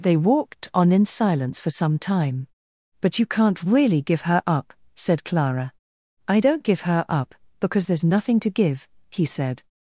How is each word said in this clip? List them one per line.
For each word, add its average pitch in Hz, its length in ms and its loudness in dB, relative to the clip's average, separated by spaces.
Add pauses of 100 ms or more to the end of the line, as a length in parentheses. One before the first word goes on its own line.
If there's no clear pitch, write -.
They 175 160 2
walked 226 560 0
on 180 180 4
in 190 140 4
silence 151 540 -2
for - 100 -4
some 156 300 -2
time. 139 480 -4 (540)
"But 185 180 0
you 233 80 2
can't 214 340 0
really 202 400 2
give 160 200 -2
her 175 260 0
up," 156 260 -2 (220)
said - 300 -2
Clara. 131 480 -2 (520)
"I 208 140 2
don't 285 260 2
give 190 200 0
her 170 260 0
up, 139 260 -4 (260)
because 190 260 -2
there's 170 180 0
nothing 208 360 2
to 220 100 -2
give," 160 380 -2 (220)
he - 140 -2
said. 135 380 -4 (220)